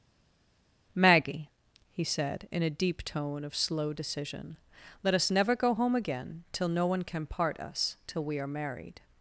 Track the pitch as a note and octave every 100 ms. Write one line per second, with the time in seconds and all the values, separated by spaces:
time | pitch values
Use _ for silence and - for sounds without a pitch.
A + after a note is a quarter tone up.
0 | _ _ _ _ _ _ _ _ _ F3+
1 | F#3 E3+ - E3 D3 _ _ _ _ -
2 | D#3+ - C#3+ - - E3+ E3 D3 F#3 -
3 | - D3+ D3 D3 D3 - - D#3 D3+ D3+
4 | D3+ - C#3+ C#3+ C#3+ D#3+ - - - -
5 | F#3+ F#3 - F#3+ G3+ A#3+ B3 A3+ B3 B3
6 | F#3+ B2+ - D#3+ - - F3 E3+ F3 F#3
7 | F3+ E3 D3+ - E3 - - - - -
8 | - E3 D3 D3 C#3 D3 D3 B2 E2+ -
9 | _ _